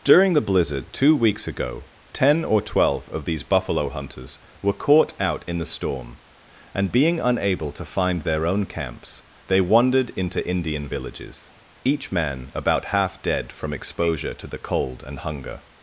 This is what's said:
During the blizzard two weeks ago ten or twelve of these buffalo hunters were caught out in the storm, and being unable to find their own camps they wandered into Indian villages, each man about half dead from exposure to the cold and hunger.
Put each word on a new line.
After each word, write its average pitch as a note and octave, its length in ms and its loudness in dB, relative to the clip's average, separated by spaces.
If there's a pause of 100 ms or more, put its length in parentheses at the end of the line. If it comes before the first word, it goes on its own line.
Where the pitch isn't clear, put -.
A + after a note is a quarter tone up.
During F3+ 300 8
the C3+ 140 4
blizzard D#2 460 2
two D3+ 220 4
weeks A#2 320 2
ago B1 380 -6 (260)
ten D3+ 320 2
or G#2 160 2
twelve D#2 500 0
of D#2 160 -6
these D#2+ 180 -2
buffalo E2 460 0
hunters C#2 500 -10 (240)
were G2 180 0
caught D3+ 400 4
out E2 240 -2
in E2+ 140 -2
the D#2 140 -2
storm, B1+ 460 -6 (540)
and G2 180 0
being D#3+ 280 2
unable F#2+ 540 0
to E2 120 -8
find F2+ 380 0
their D#2+ 240 0
own G2 180 0
camps - 560 -8 (240)
they F#2+ 160 4
wandered B2 500 4
into F#2 360 -2
Indian D#2 420 -2
villages, B1 640 -8 (320)
each D3 300 -2
man C#2 420 -2
about D#2 400 0
half G2 260 0
dead C#2+ 300 -2
from - 220 -6
exposure D#2 600 -2
to - 140 -12
the C#2+ 120 -8
cold C#2 460 -2
and C#2+ 140 -8
hunger. C2+ 440 -8 (200)